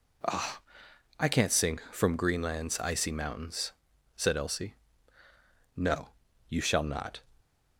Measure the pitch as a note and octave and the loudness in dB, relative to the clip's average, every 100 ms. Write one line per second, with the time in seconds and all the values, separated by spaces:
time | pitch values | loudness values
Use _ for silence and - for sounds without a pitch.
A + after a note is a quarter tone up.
0 | _ _ - - - - _ - - - | _ _ -4 -2 -4 -8 _ -20 -20 -20
1 | _ - D3+ C3+ F#2+ - F2 D#2 - - | _ -2 2 4 4 4 2 -2 -8 2
2 | F#2+ E2 F2 F2 E2+ D#2+ D#2+ - F2 E2 | 2 4 2 2 -2 -2 -4 -4 -2 -2
3 | E2 D#2 D2+ - E2 - - _ _ _ | -2 -2 -4 -6 -8 -6 -6 _ _ _
4 | _ - F2+ D2+ D2 - G#2+ - _ _ | _ 0 2 2 -2 -6 -8 -12 _ _
5 | _ - - - _ _ _ - F2+ D#2 | _ -20 -20 -20 _ _ _ -2 0 0
6 | - _ _ _ - D#2+ - E2+ D2+ C#2 | -4 _ _ _ -4 -2 2 2 2 -4
7 | - - _ - _ _ _ | -6 -12 _ -20 _ _ _